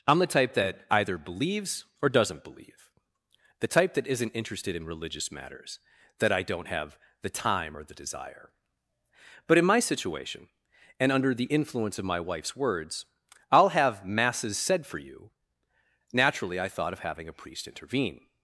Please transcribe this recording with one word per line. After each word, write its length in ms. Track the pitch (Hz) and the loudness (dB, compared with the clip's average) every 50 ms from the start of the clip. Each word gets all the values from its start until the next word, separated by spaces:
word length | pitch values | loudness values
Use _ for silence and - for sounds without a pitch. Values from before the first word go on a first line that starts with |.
| _ | _
I'm 120 | - 147 175 | 4 4 4
the 80 | 143 | 4
type 280 | 131 - 143 131 123 - | 4 4 4 4 4 2
that 300 | 120 98 95 90 - - _ | 0 0 0 -2 -6 -2 _
either 280 | 110 104 101 101 92 82 | 4 4 4 2 -4 -6
believes 680 | 73 90 87 95 135 175 202 214 202 175 - - - _ _ _ | -6 -10 -4 -4 -2 -2 -2 -4 -4 -6 -8 -8 -10 _ _ _
or 80 | - 143 | -2 4
doesn't 340 | 123 123 110 - 87 - _ | 4 4 4 4 -2 -10 _
believe, 460 | - - - - - _ _ - _ _ _ _ _ _ _ _ _ _ _ _ _ _ _ | -16 -18 -18 -20 -20 _ _ -20 _ _ _ _ _ _ _ _ _ _ _ _ _ _ _
the 80 | - | -4
type 260 | - - 165 185 180 - | 4 6 4 4 6 0
that 140 | 147 120 | -2 -2
isn't 240 | - 135 120 120 110 | -2 -2 -2 -2 -2
interested 440 | - - - - 107 - - 101 85 | -2 -6 -6 -6 -8 -6 -4 -4 -4
in 120 | 85 80 | -4 -6
religious 440 | 80 85 80 82 80 78 73 - - | -8 -8 -8 -8 -8 -6 -6 -8 -8
matters 460 | 76 71 67 - - - - - - - _ _ _ _ _ _ _ | -8 -12 -12 -14 -16 -16 -16 -16 -18 -18 _ _ _ _ _ _ _
that 140 | _ 117 107 | _ 2 2
I 100 | 101 92 | 2 0
don't 260 | 92 - 95 82 82 | 0 -2 -6 -6 -6
have 300 | - 90 80 76 73 - _ _ _ _ _ | -6 -6 -6 -6 -8 -12 _ _ _ _ _
the 80 | - 101 | -10 -8
time 480 | - - - 117 101 92 82 78 78 | -8 -2 0 0 0 0 -2 -6 -10
or 80 | 73 76 | -12 -14
the 100 | - - | -16 -16
desire... 580 | - 71 69 - 67 64 - - - - - _ _ _ _ _ _ _ _ _ _ _ _ _ _ - - - - _ | -14 -12 -12 -10 -10 -12 -12 -14 -18 -20 -20 _ _ _ _ _ _ _ _ _ _ _ _ _ _ -20 -20 -20 -20 _
But 100 | - 165 | 4 4
in 80 | 170 170 | 6 6
my 140 | 185 208 240 | 6 4 2
situation, 720 | 233 - 147 120 - 90 78 69 64 - - - - _ _ _ _ _ _ _ - _ _ _ | 2 0 -4 -4 -4 -6 -6 -6 -8 -10 -12 -14 -18 _ _ _ _ _ _ _ -20 _ _ _
and 120 | 131 135 | 2 4
under 220 | 135 135 131 135 127 | 4 4 4 2 2
the 120 | 113 127 | 0 0
influence 520 | - 147 151 147 - - 123 110 104 - | 0 2 0 0 0 -2 -2 -2 -2 -4
of 80 | - 95 | -4 -2
my 140 | 95 87 87 | -2 -2 -2
wife's 360 | 85 90 87 78 - - - | -2 -4 -6 -6 -6 -10 -6
words: 500 | 123 139 123 95 85 78 80 - - - _ _ _ _ _ - _ _ _ | -2 -2 -2 -2 -2 -4 -8 -10 -12 -12 _ _ _ _ _ -20 _ _ _
"I'll 200 | 131 147 190 190 | 8 8 8 8
have 360 | 160 175 139 131 110 98 95 | 6 4 4 4 2 -2 -8
Masses 540 | 92 104 110 120 123 120 - - 110 101 - | -2 0 2 2 2 2 -2 -4 -4 -4 -4
said 260 | - - 190 180 139 | 0 0 0 0 -2
for 140 | - - 76 | -8 -10 -10
you," 320 | 69 67 65 - - 104 _ _ _ _ _ _ _ _ _ _ _ _ _ _ _ _ - | -10 -12 -18 -20 -20 -20 _ _ _ _ _ _ _ _ _ _ _ _ _ _ _ _ 0
naturally 460 | 123 131 143 - - - 92 90 90 | 4 4 4 2 0 -6 -4 -4 -4
I 80 | 92 | -4
thought 260 | 95 - - 82 87 92 | -4 -4 -4 -4 -4 -4
of 60 | - | -4
having 280 | - 85 78 80 80 | -6 -8 -6 -6 -10
a 60 | 80 - | -14 -14
priest 320 | - - 78 65 - - | -16 -18 -14 -12 -12 -12
intervene." 640 | - - - - - 120 135 135 92 67 58 _ _ _ _ | -12 -14 -16 -10 -4 -2 -2 -2 -2 -6 -10 _ _ _ _